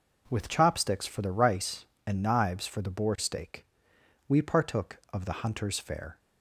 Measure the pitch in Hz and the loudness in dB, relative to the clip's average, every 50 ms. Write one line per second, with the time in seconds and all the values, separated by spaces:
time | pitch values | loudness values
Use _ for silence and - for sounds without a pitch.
0 | _ _ _ _ _ - 123 107 - - - - 160 170 165 - - - 98 - | _ _ _ _ _ -2 -2 -2 -2 -2 4 4 4 4 4 2 0 0 -2 -2
1 | - - - - 101 95 90 107 123 123 98 90 - - - - - _ _ _ | -4 -6 -4 -4 -2 -2 2 4 4 4 4 2 -4 -6 -6 -10 -14 _ _ _
2 | _ 107 101 95 98 107 117 120 107 90 92 95 - - - 110 95 98 92 - | _ -2 -2 0 2 2 4 4 4 2 0 -4 -6 -6 -6 -4 -4 -4 -2 0
3 | 107 107 104 - - - - - 87 _ - - _ _ _ _ _ _ _ _ | 0 0 0 0 -2 -4 -4 -6 -8 _ -16 -20 _ _ _ _ _ _ _ _
4 | _ _ _ _ _ - 139 151 151 - - 165 156 - - 110 90 _ - - | _ _ _ _ _ 2 2 2 4 4 4 2 2 4 -2 -2 -2 _ -12 -20
5 | _ _ - 98 90 92 82 - - 110 107 - 107 101 - - - - 76 76 | _ _ -6 -4 -4 -4 -4 -2 -2 -4 -2 -2 -4 -4 -4 -6 -6 -8 -8 -8
6 | - 76 - _ _ _ _ _ | -8 -12 -14 _ _ _ _ _